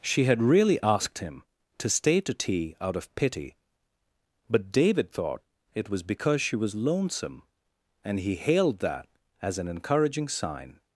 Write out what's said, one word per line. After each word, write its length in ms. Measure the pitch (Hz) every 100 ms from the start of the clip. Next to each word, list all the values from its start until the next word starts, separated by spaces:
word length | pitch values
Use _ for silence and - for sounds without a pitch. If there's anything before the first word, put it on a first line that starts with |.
She 240 | - -
had 160 | 131 117
really 400 | 117 175 214 170
asked 380 | 107 104 - -
him 240 | 85 67 _ _ _ -
to 120 | 110
stay 300 | - 151 180
to 120 | -
tea 420 | 123 - 90 80 -
out 140 | 95
of 180 | 90 -
pity, 400 | - 135 - 69 _ _ _ _ _ _ _ _ _ _
but 220 | 113 95
David 400 | 123 180 185 92
thought 300 | - 82 62 _ _ _
it 160 | 110 104
was 140 | 98
because 380 | 87 104 151 147
she 140 | -
was 200 | 113 107
lonesome, 680 | 104 127 180 190 - 71 65 _ _ _ _ _ _
and 160 | - 101
he 160 | 95
hailed 440 | 95 - 175 180 104
that 280 | 90 67 - _ _ _
as 160 | 95 95
an 100 | 87
encouraging 580 | 85 - 147 151 147 147
sign. 540 | - 82 69 65 - _